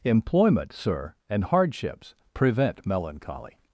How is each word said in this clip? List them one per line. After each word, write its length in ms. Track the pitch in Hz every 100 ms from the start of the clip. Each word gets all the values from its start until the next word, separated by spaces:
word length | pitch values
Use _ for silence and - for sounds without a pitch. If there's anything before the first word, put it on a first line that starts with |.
Employment, 680 | 127 113 - 175 214 110 69
Sir, 400 | - - 76 76 _ _
and 140 | 104
hardships, 720 | 95 175 185 - - - - _ _
prevent 540 | - 131 117 135 - 98
melancholy. 720 | 95 82 76 - 82 - _ _